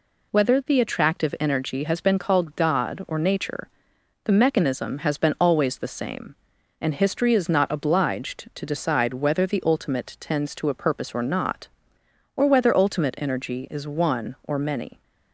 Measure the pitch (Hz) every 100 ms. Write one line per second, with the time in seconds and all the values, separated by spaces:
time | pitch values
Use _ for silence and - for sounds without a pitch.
0 | _ _ _ 208 208 262 262 269 233 -
1 | 156 165 147 - 151 135 135 135 147 165
2 | 196 190 - 190 165 - 160 139 107 170
3 | - 156 170 196 - - - _ _ _
4 | _ _ - 202 254 233 147 131 113 143
5 | 160 - 160 - 175 160 131 - - -
6 | 80 52 - - _ _ _ _ 160 143
7 | 196 - 240 226 170 156 156 151 147 180
8 | 147 101 131 - - - 147 143 - 143
9 | 120 127 143 160 185 202 160 156 - 131
10 | - - - 151 147 - 147 131 - 143
11 | 131 120 120 180 139 - - _ _ _
12 | _ _ _ - 277 262 240 - 196 -
13 | 143 - 143 131 - 123 131 147 147 147
14 | 170 120 113 - - 143 147 135 82 -
15 | _ _ _